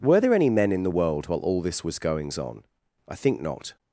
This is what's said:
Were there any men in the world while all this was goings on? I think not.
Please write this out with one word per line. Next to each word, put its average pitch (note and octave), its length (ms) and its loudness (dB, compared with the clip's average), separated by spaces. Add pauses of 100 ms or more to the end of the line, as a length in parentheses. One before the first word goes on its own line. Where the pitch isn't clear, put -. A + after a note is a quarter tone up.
Were D3+ 180 6
there B3+ 140 4
any F3 160 4
men G#2 220 4
in F#2 100 0
the F#2 80 0
world E2 400 0
while E2+ 140 -2
all F2+ 200 0
this F2 220 -6
was E2 160 -6
goings D2+ 400 -4
on? A#1 240 -10 (460)
I - 80 -10
think B2 240 0
not. D2 320 -8 (200)